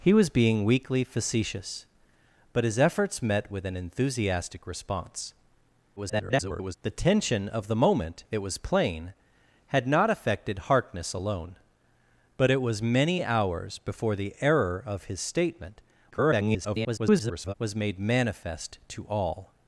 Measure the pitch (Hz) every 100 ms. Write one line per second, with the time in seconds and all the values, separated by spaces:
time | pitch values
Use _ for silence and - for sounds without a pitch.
0 | 180 214 170 127 113 110 101 127 - 131
1 | 123 120 - 117 104 98 - - - _
2 | _ _ _ _ _ 120 117 110 156 -
3 | 202 - 117 104 - 98 92 92 90 -
4 | 135 120 101 90 - - - 90 - 95
5 | - - - _ _ _ _ _ _ -
6 | 98 107 95 - 98 90 95 90 107 -
7 | 165 214 - 110 101 113 101 113 165 180
8 | 80 - - 107 98 - - 190 135 80
9 | 85 - _ _ _ _ _ 139 123 151
10 | 220 202 - 104 - 95 - 135 - 90
11 | - 92 98 95 82 92 _ _ _ _
12 | _ _ _ - 127 135 123 104 117 123
13 | 151 180 107 117 98 85 95 - - -
14 | 113 98 98 - 139 156 92 90 117 101
15 | - 95 - - 170 - 82 - _ _
16 | _ - 156 117 104 107 101 107 113 113
17 | 110 104 110 85 95 98 113 107 104 92
18 | 104 123 120 95 87 80 - - - -
19 | - 104 90 80 95 _